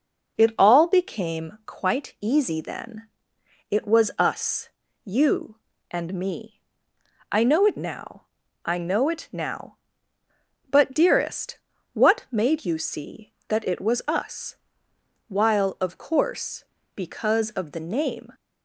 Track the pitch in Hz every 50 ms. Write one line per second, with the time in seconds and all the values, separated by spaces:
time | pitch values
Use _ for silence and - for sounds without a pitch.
0 | _ _ _ _ _ _ _ - 220 220 220 - 190 208 233 294 330 349 - 359
1 | 349 - - 220 180 165 165 160 160 160 - - _ - - - - 185 214 285
2 | - - _ _ - 214 269 302 262 - 160 160 - - - - - - - 214
3 | - _ _ _ _ _ _ _ _ _ _ _ _ _ 202 214 - 202 214 226
4 | 220 202 - - 180 165 - - - - - - - - _ _ _ _ _ _
5 | _ - 180 247 302 285 196 - - - 214 _ _ _ _ _ _ _ - 175
6 | 170 165 190 175 185 196 175 135 - - _ _ _ _ _ _ _ _ _ _
7 | _ _ _ _ _ _ - 214 233 247 285 381 403 427 - - 165 170 143 -
8 | - - - - _ _ _ _ _ _ _ _ _ - 175 180 170 170 190 220
9 | 262 311 330 320 - _ - 170 160 135 104 - - - _ _ _ _ _ _
10 | _ _ _ _ _ _ _ _ _ _ _ _ _ _ - 277 - - 262 302
11 | 330 370 - 170 - - - - - - - _ _ _ _ _ _ _ _ 214
12 | 240 320 466 - - _ 254 208 220 269 320 311 - 180 165 320 - - - 156
13 | 143 - - - 208 _ _ _ _ _ 214 220 - - 180 - 185 214 240 240
14 | - - 339 - - - - - - - - _ _ _ _ _ _ _ _ _
15 | _ _ _ _ _ _ 190 196 214 226 220 202 196 196 - _ 190 175 - _
16 | - - 330 311 190 - - - - - - - _ _ _ _ _ _ _ -
17 | 185 - - - - 214 220 226 220 220 - 190 180 147 - 160 160 165 196 262
18 | 320 269 - - - - - _ _ _ _ _